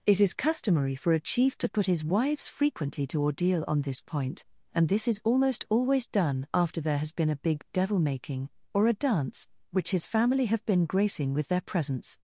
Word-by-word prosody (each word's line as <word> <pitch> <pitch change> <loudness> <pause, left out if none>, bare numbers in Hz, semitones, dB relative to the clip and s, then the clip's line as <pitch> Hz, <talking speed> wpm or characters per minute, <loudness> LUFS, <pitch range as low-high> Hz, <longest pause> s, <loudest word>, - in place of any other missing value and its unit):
It 205 -1 +5
is 200 -3 +5
customary 180 - +1
for 165 +5 +1
a 160 - +3
chief 255 +11 +2
to 245 - -1
put 205 -3 0
his 175 -4 +1
wives 240 - +1
frequently 150 - -2
to 150 +2 -2
ordeal 160 +4 +1
on 150 -1 +1
this 135 -2 -2
point, 135 -4 -5 0.3
and 165 -1 +2
this 210 +4 +2
is 220 -3 +2
almost 260 +2 +2
always 255 +3 +2
done 140 -9 -1
after 175 -2 +1
there 150 -1 0
has 150 +1 -3
been 160 -1 0
a 150 -2 -3
big 155 -3 -1
devil 190 +1 0
making, 135 -3 -3 0.2
or 205 +2 +4
a 235 - +4
dance, 210 - -1 0.2
which 185 +1 0
his 185 -4 +1
family 245 +3 +2
have 220 0 -1
been 180 -5 +2
gracing 190 -8 +1
with 150 0 -2
their 180 0 +1
presence. 145 - -3
180 Hz, 205 wpm, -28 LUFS, 150-220 Hz, 0.3 s, It